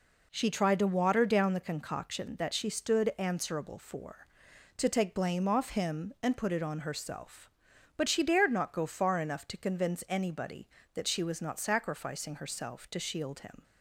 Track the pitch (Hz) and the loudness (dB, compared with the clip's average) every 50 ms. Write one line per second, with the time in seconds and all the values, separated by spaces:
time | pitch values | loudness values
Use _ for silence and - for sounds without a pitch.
0 | _ _ _ _ _ _ - - - 214 - - 202 190 196 180 202 196 180 180 | _ _ _ _ _ _ -4 0 0 0 2 4 4 4 6 6 4 2 4 4
1 | 180 185 202 226 240 208 220 202 196 190 185 185 - - 165 151 - - 151 143 | 4 6 6 6 4 6 6 6 6 4 2 0 -2 -4 -6 -6 -4 -4 -6 -6
2 | - - - - - - 143 - 165 - - - - 214 - - - - 220 220 | -6 -6 -8 -8 -8 -8 -4 -4 -4 -2 -2 -2 -4 -2 -4 -4 0 2 4 4
3 | 220 214 - - 190 180 180 170 - - 165 151 139 - - - - - - 147 | 4 2 0 0 -2 -2 -2 -2 -2 -4 -4 -4 -4 -6 -12 -14 -12 -12 -10 -10
4 | - - - - - _ _ _ - - - - - - _ - - 247 - 233 | -10 -12 -16 -18 -20 _ _ _ -20 -20 -20 -20 -20 -18 _ 0 0 2 4 4
5 | 214 180 - 196 185 180 175 180 190 196 202 247 262 - - 214 185 165 156 156 | 2 2 0 0 0 0 2 2 2 4 2 2 0 0 -2 0 0 0 -2 -4
6 | 170 202 - _ - 247 247 - 226 196 175 165 165 156 151 156 143 147 147 - | -6 -8 -8 _ 0 0 0 0 0 0 0 0 -2 -2 -4 -4 -4 -6 -6 -6
7 | - - - - - - - - - - _ _ _ _ - - - _ _ - | -8 -8 -10 -10 -12 -16 -18 -20 -20 -20 _ _ _ _ -20 -20 -20 _ _ -2
8 | 311 - - 339 320 294 330 370 403 330 240 190 156 - - 175 160 156 - - | 0 2 2 2 4 4 6 6 6 6 4 0 0 -2 -2 -2 -2 -2 0 0
9 | 190 185 190 175 156 151 143 131 - - - - - 202 190 175 185 175 175 175 | 2 2 2 2 0 -2 -4 -6 -8 -12 -14 -4 -4 -4 0 0 0 0 0 -4
10 | - - 185 190 190 180 160 151 127 - - - - _ - - - _ _ - | -4 -4 -2 -2 -2 -2 -4 -4 -6 -8 -8 -14 -16 _ -20 -20 -20 _ _ -4
11 | 175 - - - 170 165 165 - 175 156 139 - - - 208 226 - - 151 - | -2 -2 0 0 -2 -2 -2 -4 -4 -6 -6 -4 0 0 0 0 0 -2 -8 -6
12 | - 135 135 - - 151 151 - - - - - 147 120 123 - - - - 180 | -8 -8 -8 -8 -8 -8 -8 -10 -8 -10 -8 -8 -8 -8 -8 -12 -14 -8 -8 -6
13 | - - - 165 151 135 139 - - - - - - _ _ _ | -6 -4 -4 -4 -6 -6 -8 -10 -14 -16 -16 -18 -20 _ _ _